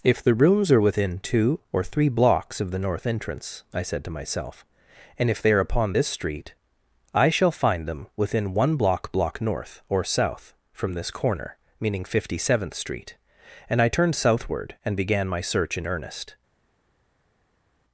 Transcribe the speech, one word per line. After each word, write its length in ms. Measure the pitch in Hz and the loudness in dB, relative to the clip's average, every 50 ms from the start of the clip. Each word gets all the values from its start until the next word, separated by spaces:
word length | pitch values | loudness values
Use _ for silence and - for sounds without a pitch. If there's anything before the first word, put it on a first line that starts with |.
| - | 4
'If 200 | 127 120 - - | 2 2 4 4
the 100 | 127 117 | 2 4
rooms 380 | 110 135 170 196 208 208 165 | 6 6 6 6 4 4 4
are 100 | 135 113 | 4 6
within 380 | 104 104 - 104 101 95 87 92 | 6 4 2 2 -2 -2 -4 -6
two 400 | - - - 117 107 120 156 - _ _ | -6 -2 0 2 2 2 0 -2 _ _
or 120 | - 92 92 | -4 -4 -4
three 260 | - - 151 151 143 | -2 0 0 0 2
blocks 500 | 117 113 123 120 95 80 - _ - - | 4 4 4 4 4 4 0 _ -6 -6
of 120 | 107 90 | -6 -4
the 80 | 92 92 | -4 -4
north 260 | 95 98 87 - - | -2 -4 -4 -4 -4
entrance,' 580 | 120 117 107 - - 76 - - - - - _ _ | -4 -4 -4 -6 -8 -10 -10 -12 -14 -16 -16 _ _
I 120 | - 92 87 | -8 -6 -4
said 200 | - 85 76 - | -4 -6 -6 -6
to 60 | - | -6
myself, 540 | 80 73 69 - - 90 67 60 - - - _ _ _ _ _ _ - - - _ - | -8 -8 -8 -6 -6 -6 -6 -8 -14 -18 -20 _ _ _ _ _ _ -20 -20 -20 _ -2
'and 100 | 123 120 | 0 0
if 140 | - - - | 0 2 4
they 80 | 110 | 4
are 80 | 107 98 | 4 4
upon 340 | 92 - - 123 113 101 | 4 2 2 0 2 2
this 160 | 92 113 147 | 0 0 0
street, 480 | - - - - 80 76 76 - - - _ _ _ _ _ _ _ _ _ _ _ | 0 -4 -6 -6 -6 -6 -6 -12 -16 -20 _ _ _ _ _ _ _ _ _ _ _
I 180 | - 104 123 156 | 2 2 4 4
shall 200 | 156 - 190 175 | 4 4 2 2
find 340 | - - - 117 95 85 80 | 2 2 0 0 0 0 -4
them 220 | 80 80 71 - - _ | -6 -8 -8 -10 -12 _
within 400 | - 104 - - 110 104 98 92 | -4 -2 0 0 -2 -2 -2 0
one 220 | 101 120 151 160 | 0 2 2 2
block 340 | 139 110 95 92 - - - | 2 2 2 2 0 -4 -4
block 300 | - 95 87 85 - - | -2 -2 -2 -2 -2 -4
north 420 | 110 110 92 65 - - - - _ _ | -4 -2 -2 -4 -6 -12 -18 -20 _ _
or 160 | 98 95 90 | -2 -2 0
south 500 | - - - 113 80 - - - - _ _ _ _ | -2 -2 0 0 -2 -2 -8 -16 -20 _ _ _ _
from 200 | _ - - 95 | _ -6 -4 -4
this 180 | 90 87 85 - | -4 -4 -6 -8
corner,' 460 | - - - 127 101 76 - - - _ _ _ _ _ | -6 -2 -2 -2 0 -2 -6 -12 -14 _ _ _ _ _
meaning 240 | 110 107 101 90 92 | -4 -2 -2 -2 -6
Fifty 340 | - - 110 - - - 80 | -2 -2 -2 -2 -2 -6 -4
seventh 360 | - - 127 110 101 76 - | 0 0 0 0 0 -6 -8
Street, 420 | - - - 69 60 - - - _ _ _ _ _ - - - - - - | -10 -8 -8 -10 -10 -10 -18 -20 _ _ _ _ _ -20 -20 -20 -20 -6 -2
and 140 | 120 123 | 2 2
I 60 | 117 117 | 2 2
turned 260 | - - 175 170 151 | 2 2 2 2 0
southward 600 | - - 120 113 120 - - 76 62 50 - - _ _ | 2 2 2 2 2 0 -4 -6 -6 -6 -10 -14 _ _
and 120 | 110 101 | -4 -2
began 300 | 95 95 92 104 101 95 | -2 0 0 0 0 0
my 140 | 95 90 87 | -2 -4 -4
search 360 | 92 - - 101 85 - - | -4 -2 0 0 0 0 -4
in 80 | - 80 | -6 -4
earnest. 520 | 87 92 82 65 - - - - - - _ _ _ _ _ _ _ _ _ _ _ _ _ _ _ _ _ _ _ _ _ _ _ _ _ _ _ _ _ _ _ | -4 -6 -6 -6 -10 -12 -14 -14 -16 -18 _ _ _ _ _ _ _ _ _ _ _ _ _ _ _ _ _ _ _ _ _ _ _ _ _ _ _ _ _ _ _